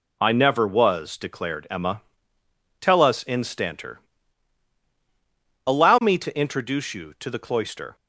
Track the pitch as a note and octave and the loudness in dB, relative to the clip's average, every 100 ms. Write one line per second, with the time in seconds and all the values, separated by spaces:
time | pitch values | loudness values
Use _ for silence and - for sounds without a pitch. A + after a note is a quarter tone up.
0 | _ _ G#2+ A#2 C#3 A#2+ G#2+ G2 A2+ F2 | _ _ 0 4 4 4 0 4 2 2
1 | D#2 - F#2+ - F2 D#2 - F#2+ F2+ G#2 | -8 -12 -12 -8 -8 -8 -8 -6 -4 -6
2 | _ _ _ _ _ _ _ _ - F3+ | _ _ _ _ _ _ _ _ 2 6
3 | C#3+ A2+ - B2 A#2 - F#2 D2+ B1+ A#1+ | 4 2 -4 -6 -6 -6 -6 -6 -16 -18
4 | _ _ _ _ _ _ _ _ _ _ | _ _ _ _ _ _ _ _ _ _
5 | _ _ _ _ _ _ - C#3 E3+ A#3+ | _ _ _ _ _ _ -2 4 6 6
6 | A3+ F3+ - D3+ C#3+ C3+ A#2+ C#3 C#3 F#2+ | 4 0 -2 -4 -4 -4 -4 -6 -6 -12
7 | D#2 - C3 A#2+ - A#2 G#2+ - B1+ _ | -14 -12 -8 -8 -4 -4 -4 -10 -14 _